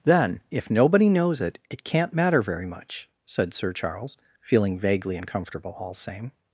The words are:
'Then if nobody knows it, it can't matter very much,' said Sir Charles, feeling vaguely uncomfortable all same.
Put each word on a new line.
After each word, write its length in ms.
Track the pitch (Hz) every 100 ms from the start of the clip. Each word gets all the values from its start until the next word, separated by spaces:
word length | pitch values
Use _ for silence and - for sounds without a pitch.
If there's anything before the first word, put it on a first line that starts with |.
'Then 380 | 147 175 107 - _
if 200 | 123 -
nobody 400 | 110 143 196 208
knows 320 | 185 175 156
it, 180 | 85 - _
it 140 | -
can't 320 | - 160 170
matter 280 | 165 180 156
very 240 | 101 85 90
much,' 440 | 87 - - - _ -
said 280 | - 90
Sir 180 | - 98
Charles, 460 | 90 85 87 131 - _ _
feeling 360 | - 117 101 92
vaguely 400 | 98 98 95
uncomfortable 600 | 87 87 101 90 - 92 87
all 160 | 92
same. 380 | 92 - 98 120 _ _